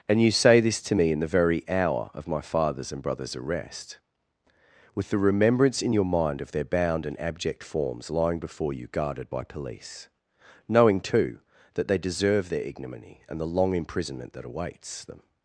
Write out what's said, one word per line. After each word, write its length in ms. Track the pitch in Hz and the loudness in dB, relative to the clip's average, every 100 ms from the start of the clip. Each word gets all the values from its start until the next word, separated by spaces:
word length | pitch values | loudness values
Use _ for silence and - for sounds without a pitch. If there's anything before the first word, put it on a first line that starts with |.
| - | 2
"And 140 | 107 | 6
you 100 | 113 | 6
say 280 | - 123 117 | 6 8 8
this 220 | 113 107 | 6 -2
to 120 | - | 0
me 180 | 104 82 | 2 2
in 80 | 76 | 2
the 80 | 80 | 0
very 360 | 90 85 82 - | 2 2 0 -2
hour 400 | 92 87 62 53 | 0 0 -2 -6
of 140 | - 85 | -10 -6
my 140 | 76 | -6
father's 500 | - 82 78 65 62 | -2 -2 -2 -4 -8
and 100 | 69 | -8
brother's 340 | 67 64 65 64 | -6 -6 -8 -8
arrest! 640 | 65 82 - - - - _ _ _ _ _ _ _ _ _ 104 | -6 -6 -8 -16 -18 -20 _ _ _ _ _ _ _ _ _ -8
With 140 | - | -2
the 80 | 104 | 2
remembrance 640 | 98 101 107 123 135 120 | 2 4 4 4 2 2
in 120 | 123 | 0
your 120 | 107 | 0
mind 360 | 92 87 78 69 | 2 0 0 -2
of 120 | 69 | -6
their 120 | 78 | -6
bound 420 | 69 87 87 82 76 | -2 0 0 -2 -4
and 120 | 71 | -6
abject 420 | 82 78 85 - | -8 -4 -6 -6
forms 480 | - 80 67 60 - | -6 -4 -4 -6 -6
lying 300 | 78 82 85 | 0 0 -2
before 320 | - - 76 | -6 -6 -4
you 140 | 67 60 | -4 -6
guarded 420 | 82 73 65 62 | -4 -4 -6 -8
by 160 | 65 | -8
police; 640 | 62 78 67 52 - - - _ _ _ - - - | -8 -10 -10 -12 -16 -18 -20 _ _ _ -20 -20 2
knowing 320 | 113 117 95 | 6 6 4
too, 400 | - 117 69 55 _ _ _ | 2 2 2 -4 _ _ _
that 140 | - - | -6 0
they 100 | 98 | 0
deserve 500 | 92 80 101 104 87 | 0 0 2 2 0
their 140 | 80 | -4
ignominy 600 | 69 69 65 62 57 - - | -4 -8 -12 -12 -16 -20 -10
and 120 | 80 | -6
the 60 | 80 | -2
long 280 | 87 95 | 0 2
imprisonment 600 | 92 78 98 80 65 62 | 0 -2 -6 -6 -8 -12
that 100 | - | -12
awaits 600 | 62 67 85 - - - | -10 -8 -8 -10 -16 -14
them?" 180 | - - _ _ | -16 -20 _ _